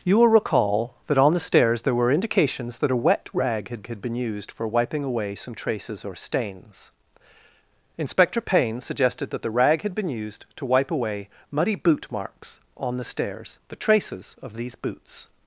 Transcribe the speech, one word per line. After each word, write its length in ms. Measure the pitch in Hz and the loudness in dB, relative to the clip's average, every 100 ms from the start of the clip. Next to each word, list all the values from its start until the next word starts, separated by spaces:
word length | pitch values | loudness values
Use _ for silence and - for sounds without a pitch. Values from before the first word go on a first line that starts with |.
You 140 | 180 208 | 4 6
will 120 | 233 | 6
recall 640 | 220 - 143 104 104 117 _ - | 6 4 2 2 0 -2 _ 0
that 100 | 135 | 4
on 160 | 139 | 6
the 80 | 170 | 4
stairs 400 | - 156 117 117 | 4 4 4 2
there 140 | - 120 | 0 2
were 140 | 120 | 2
indications 680 | 151 220 - 151 - 120 - | 2 2 2 2 0 -8 -2
that 140 | 135 | 0
a 100 | 127 | 2
wet 260 | 139 202 - | 2 0 -2
rag 340 | 180 127 110 104 | -2 0 -2 -4
had 160 | 117 101 | -10 -8
had 160 | 110 | -8
been 140 | 117 | -6
used 360 | 117 120 104 - | -4 -4 -4 -8
for 160 | - 113 | -6 0
wiping 360 | 117 120 151 | 0 0 -2
away 320 | 139 120 104 | -2 -2 -4
some 180 | 104 - | -6 -10
traces 500 | 113 - 107 - 104 | -6 -6 -6 -6 -8
or 120 | 104 | -8
stains. 720 | 92 - 147 107 95 107 - - _ _ _ _ _ _ _ _ _ _ - | -8 -4 -4 -4 -8 -16 -16 -18 _ _ _ _ _ _ _ _ _ _ -6
Inspector 400 | 147 - 180 233 | -2 2 2 2
Payne 400 | - 175 117 117 | 2 2 2 -2
suggested 480 | - 123 127 - 120 | -6 0 0 0 -6
that 140 | 131 | -4
the 80 | 117 | -2
rag 320 | 113 131 160 | 2 4 4
had 100 | 202 | 0
been 160 | 185 190 | -4 -4
used 380 | 117 107 - - | -4 -6 -8 -16
to 100 | - | -10
wipe 240 | 127 127 139 | 2 2 2
away 380 | 156 110 104 98 _ _ | -2 -2 -4 -8 _ _
muddy 240 | 143 190 | -2 -2
boot 320 | 202 175 151 - | 2 2 2 0
marks 480 | 107 98 _ - - _ - | -6 -6 _ -14 -14 _ -6
on 200 | 131 123 | -4 -4
the 60 | |
stairs 560 | 123 - 113 104 110 - _ | -6 -4 -4 -6 -12 -14 _
the 60 | |
traces 600 | - - 214 - 92 - - | -6 2 2 2 -8 -10 -12
of 140 | 127 | -12
these 180 | 110 120 | -8 -8
boots. 540 | - 120 85 - - - _ | -4 -6 -6 -12 -12 -12 _